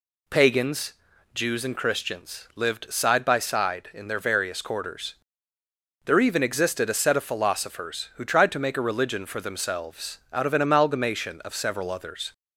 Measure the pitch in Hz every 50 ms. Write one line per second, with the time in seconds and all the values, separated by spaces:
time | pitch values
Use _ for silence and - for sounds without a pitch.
0 | _ _ _ _ _ _ - 156 139 135 120 127 123 139 151 - - - _ _
1 | _ _ _ _ _ _ _ - 117 120 117 120 123 131 120 - - 120 107 -
2 | - - - 87 90 - - - - _ _ 104 117 117 110 - - - - -
3 | - 117 120 127 127 - 123 117 - - - 110 101 92 90 90 - - - 104
4 | 104 104 107 101 95 120 110 101 95 92 92 - - - 113 104 92 92 80 -
5 | - - - _ _ _ _ _ _ _ _ _ _ _ _ _ _ _ _ _
6 | _ - 143 - 254 247 - 160 131 123 131 131 170 165 - - 117 107 107 -
7 | - 151 143 143 - - 123 107 110 104 92 - - 101 - - 87 82 - -
8 | - - _ - 123 - - 165 190 190 - 143 139 135 131 135 117 117 107 117
9 | 131 127 113 98 95 - - 113 87 101 95 87 - - 92 87 82 82 - -
10 | - - - - _ _ - 120 131 143 143 147 143 143 151 147 151 151 139 127
11 | 123 117 110 - - - 85 82 - 101 - - - 113 101 98 92 90 92 92
12 | 87 82 80 - - - _ _ _ _ _